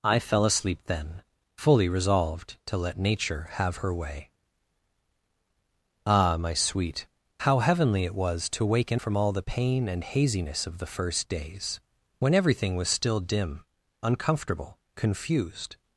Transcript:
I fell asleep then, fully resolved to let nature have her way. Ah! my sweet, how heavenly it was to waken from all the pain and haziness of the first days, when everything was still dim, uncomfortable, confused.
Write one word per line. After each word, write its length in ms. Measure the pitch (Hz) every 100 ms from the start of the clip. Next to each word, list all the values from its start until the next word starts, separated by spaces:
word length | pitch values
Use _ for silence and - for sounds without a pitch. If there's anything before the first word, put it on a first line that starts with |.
I 140 | 110 117
fell 280 | - 107
asleep 340 | 104 - 98 87
then, 360 | - 82 76 87 _ _ _
fully 320 | - 151 131 90
resolved 680 | 90 90 98 80 82 - -
to 120 | - 98
let 200 | 87 87
nature 520 | 98 107 - 78 80
have 240 | - 92 87
her 160 | 95
way. 380 | 87 78 71 - _ _ _ _ _ _ _ _ _ _ _ _ _ _ _ _ _
Ah! 320 | 107 101 90 82
my 160 | 82
sweet, 520 | 80 - 98 85 - - _ _ _
how 180 | 143 135
heavenly 440 | 113 175 139 98
it 120 | 90
was 340 | 98 92 85 -
to 160 | -
waken 360 | 107 117 120 113
from 160 | - 101
all 160 | 104
the 100 | 98
pain 480 | - - 127 131 113
and 160 | 90
haziness 640 | - 135 143 101 78 76 -
of 120 | 82
the 80 | -
first 420 | - 87 - -
days, 520 | 85 76 95 - - _ _ _ _
when 160 | 131
everything 420 | 185 180 120 101 90
was 120 | 87
still 320 | - 120 110
dim, 440 | 87 104 87 76 _ _ _ _
uncomfortable, 760 | 113 123 - 156 - 80 67 - _
confused. 840 | - 110 95 - 160 82 - - - _